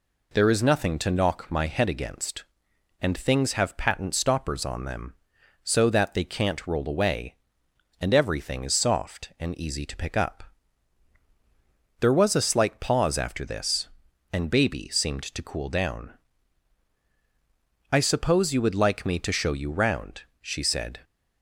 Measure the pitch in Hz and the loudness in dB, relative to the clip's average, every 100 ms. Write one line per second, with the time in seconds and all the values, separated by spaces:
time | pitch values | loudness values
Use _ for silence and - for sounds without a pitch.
0 | _ _ _ 104 107 110 127 147 95 78 | _ _ _ 4 6 6 4 2 0 0
1 | 101 90 92 - - 80 78 - 110 67 | 0 2 2 0 -4 -2 -2 0 0 0
2 | 60 50 - - - _ _ _ _ _ | -6 -8 -10 -10 -16 _ _ _ _ _
3 | 92 90 - 135 131 - 95 - - - | -2 0 2 2 2 0 -2 0 -2 -2
4 | 90 - - 131 - 69 67 60 65 58 | -2 0 0 0 -2 -6 -6 -6 -8 -8
5 | 62 _ _ _ _ _ - - 117 107 | -12 _ _ _ _ _ 0 4 4 4
6 | 98 - 87 - 101 78 - 80 76 76 | 2 0 -4 -2 -2 -2 -4 -2 -2 0
7 | 101 62 64 _ _ _ _ _ _ _ | 0 -2 -8 _ _ _ _ _ _ _
8 | 92 131 127 76 - 65 65 - 120 85 | 2 4 4 -2 -4 -8 -2 0 2 0
9 | 50 - - _ 85 - 80 71 73 - | -4 -16 -20 _ -8 -6 -6 -6 -8 -8
10 | 87 - 85 - - _ _ _ _ _ | -4 -2 -2 -6 -20 _ _ _ _ _
11 | _ _ _ _ _ _ _ _ _ _ | _ _ _ _ _ _ _ _ _ _
12 | 117 143 208 147 - 117 107 - - 127 | 2 4 4 2 2 2 2 0 -2 2
13 | 90 71 62 - 64 53 - - - - | 2 0 -4 -8 -8 -6 -4 -4 -6 -16
14 | _ _ _ 92 80 123 143 67 - - | _ _ _ -4 2 2 2 -2 -4 -2
15 | 82 69 - - - 82 69 87 90 57 | -2 -4 -8 -12 -8 -8 -2 -2 -2 -4
16 | 58 - _ _ _ _ _ _ _ _ | -12 -20 _ _ _ _ _ _ _ _
17 | _ _ _ _ _ _ _ _ _ 139 | _ _ _ _ _ _ _ _ _ 0
18 | - - - 175 180 135 113 98 104 98 | 2 0 2 2 4 2 2 4 2 2
19 | 95 85 - - 82 71 71 80 113 69 | -2 -2 -2 0 0 -2 -4 0 0 0
20 | 50 - - _ - - 71 65 58 60 | -6 -18 -20 _ -10 -4 -2 -2 -6 -12
21 | _ _ _ _ | _ _ _ _